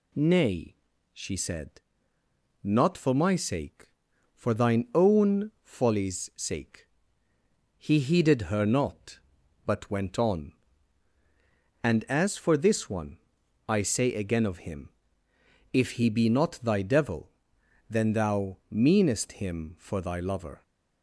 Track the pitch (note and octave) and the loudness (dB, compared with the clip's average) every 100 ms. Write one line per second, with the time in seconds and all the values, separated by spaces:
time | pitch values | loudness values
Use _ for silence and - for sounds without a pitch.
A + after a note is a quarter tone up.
0 | _ C#3 D3+ F3+ C3 F2 - _ _ _ | _ -2 2 4 2 -2 -10 _ _ _
1 | _ - - F#2+ - E2 C#2+ - _ _ | _ -18 -8 -6 -6 -8 -10 -18 _ _
2 | _ _ _ _ _ _ G2+ G#2+ E3+ - | _ _ _ _ _ _ -2 2 2 0
3 | C#3 C3 F3+ F#3 - F2 C#2+ _ - _ | -2 2 2 0 -4 -6 -8 _ -20 _
4 | _ _ _ _ B2 A2 A#2+ A#2 A#2+ E3 | _ _ _ _ -4 0 2 2 0 2
5 | F#3+ G#3+ G3+ G3+ G#3+ _ _ - A#2+ G#2 | 4 4 2 0 -4 _ _ -2 0 2
6 | G2 F#2 - - - D#2+ - - _ _ | -2 -6 -12 -10 -8 -8 -10 -20 _ _
7 | _ _ _ _ _ _ _ _ - D3+ | _ _ _ _ _ _ _ _ 0 0
8 | C3 F3 D#3 C3 E2+ G#2 G#2 C3 B2 - | 4 2 4 2 2 0 2 2 0 -6
9 | - - _ _ _ _ - G#2 - G2+ | -20 -20 _ _ _ _ -4 -4 -4 -6
10 | F#2+ - A#2 F2 C#2+ _ _ _ _ _ | -4 0 0 -2 -8 _ _ _ _ _
11 | _ _ _ _ _ _ _ _ A#2 A2+ | _ _ _ _ _ _ _ _ 0 0
12 | - C#3 G3+ - - D3+ F#3 - - F#2+ | 0 0 0 -2 0 2 2 0 -4 -8
13 | D2 D#2 _ _ _ _ - A2 G2+ - | -8 -16 _ _ _ _ -2 -2 0 0
14 | B2+ G#2+ G2+ A#2 G#2+ F#2 - D2 C2+ _ | -2 -2 -2 0 0 -4 -12 -14 -16 _
15 | _ _ _ _ _ _ _ C3 B2 - | _ _ _ _ _ _ _ 0 0 0
16 | A#2 A2 A2+ B2 E3 - A#2 G2+ F#2+ C#3 | 0 2 2 4 0 -2 -2 -2 2 0
17 | C3 D#2+ - _ _ _ _ _ _ A2+ | 0 -8 -10 _ _ _ _ _ _ 0
18 | A2 G#2+ G#2+ G2+ G2 F#2 _ G#2 C3 G3+ | 0 2 0 0 -2 -8 _ 0 4 4
19 | F3+ G#2 - - F#2+ E2+ D#2+ E2+ - G2+ | 4 0 -6 -8 -8 -6 -10 -14 -8 -6
20 | F2+ F2 F2+ G2 E2 - _ _ _ _ | -6 -6 -6 -6 -10 -18 _ _ _ _